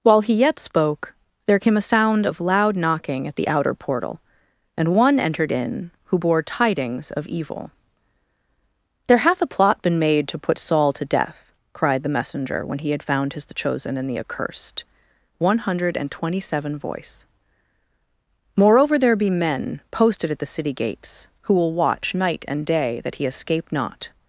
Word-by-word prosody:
While 215 Hz, -1 st, +8 dB
he 230 Hz, +2 st, +1 dB
yet 265 Hz, +8 st, +4 dB
spoke, 150 Hz, -3 st, -1 dB, 0.3 s
there 205 Hz, -1 st, +5 dB
came 215 Hz, +1 st, +3 dB
a -, -, +2 dB
sound 220 Hz, -1 st, +3 dB
of 165 Hz, -, -2 dB
loud 200 Hz, +4 st, +3 dB
knocking 160 Hz, -6 st, -1 dB
at 145 Hz, -, -10 dB
the -, -, -2 dB
outer 150 Hz, -2 st, +1 dB
portal, -, -, -5 dB, 0.6 s
and 165 Hz, +2 st, +1 dB
one 265 Hz, +5 st, +6 dB
entered 160 Hz, -, 0 dB
in 150 Hz, +8 st, -4 dB
who 185 Hz, -, +1 dB
bore 165 Hz, -2 st, +2 dB
tidings 145 Hz, -, -1 dB
of 150 Hz, +1 st, -6 dB
evil. 165 Hz, -3 st, -8 dB, 1.4 s
"There 245 Hz, -1 st, +8 dB
hath 350 Hz, +7 st, +3 dB
a 350 Hz, -, +2 dB
plot 195 Hz, +2 st, +3 dB
been 170 Hz, -2 st, +1 dB
made 150 Hz, -2 st, +2 dB
to 160 Hz, -, -5 dB
put -, -, -1 dB
Saul 150 Hz, -4 st, +2 dB
to -, -, -6 dB
death," -, -, -2 dB, 0.2 s
cried 135 Hz, 0 st, 0 dB
the 145 Hz, -, -2 dB
messenger 140 Hz, -2 st, -3 dB
when 140 Hz, -, -6 dB
he 150 Hz, -1 st, -3 dB
had 145 Hz, -, -3 dB
found 140 Hz, -1 st, -1 dB
his 150 Hz, -, -9 dB
THE -, -, -18 dB
CHOSEN 135 Hz, 0 st, -3 dB
AND 130 Hz, 0 st, -4 dB
THE 120 Hz, -, -4 dB
ACCURSED. -, -, -5 dB, 0.5 s
One 195 Hz, +7 st, +3 dB
hundred 175 Hz, -5 st, -2 dB
and 140 Hz, -, -4 dB
twenty 170 Hz, +5 st, -4 dB
seven 150 Hz, -4 st, -4 dB
voice." -, -, -10 dB, 1.3 s
Moreover 250 Hz, +9 st, +7 dB
there 245 Hz, -4 st, +5 dB
be 205 Hz, -1 st, +1 dB
men 165 Hz, -6 st, -2 dB
posted 215 Hz, -8 st, +2 dB
at 150 Hz, -, -5 dB
the 150 Hz, -, -4 dB
city 150 Hz, -1 st, -4 dB
gates 115 Hz, -3 st, -6 dB
who 205 Hz, -, +1 dB
will 170 Hz, -3 st, +2 dB
watch 170 Hz, +2 st, 0 dB
night 185 Hz, -2 st, -1 dB
and 150 Hz, +2 st, -4 dB
day 155 Hz, -8 st, 0 dB
that -, -, -6 dB
he 140 Hz, -, -3 dB
escape 160 Hz, +5 st, -3 dB
not." -, -, -4 dB
165 Hz, 180 wpm, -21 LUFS, 145-205 Hz, 1.4 s, While